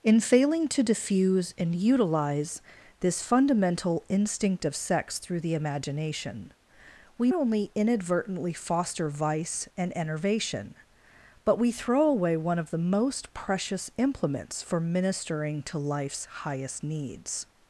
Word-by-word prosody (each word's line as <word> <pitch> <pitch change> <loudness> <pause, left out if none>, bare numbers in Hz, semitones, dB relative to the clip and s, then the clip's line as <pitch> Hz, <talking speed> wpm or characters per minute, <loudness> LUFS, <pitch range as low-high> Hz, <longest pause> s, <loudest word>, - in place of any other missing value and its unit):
In 225 0 +8
failing 285 +8 +5
to 275 - +3
diffuse 190 -5 +2
and 170 -1 0
utilize 160 - +2 0.4
this 180 -1 +1
fundamental 190 - +3
instinct 195 -2 +1
of 145 -2 -1
sex 170 +1 -1
through 175 -2 -5
the 165 -1 -2
imagination, 150 0 -4 0.7
we 245 +1 +5
only 220 - +1
inadvertently 185 -5 0
foster 170 -1 -2
vice 155 +2 -2
and 180 -1 -3
enervation, 170 +6 -2 0.7
but - - +4
we 240 0 +4
throw 255 +7 +3
away 180 - +3
one 170 +2 -1
of 165 -2 -4
the 165 - -3
most 205 +10 0
precious 190 -1 -3
implements 175 - -1
for 175 - -2
ministering 165 -4 -1
to 145 +4 -7
life's 145 -1 -3 0.2
highest 135 -3 -6
needs. 150 -4 -6
175 Hz, 125 wpm, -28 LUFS, 155-215 Hz, 0.7 s, In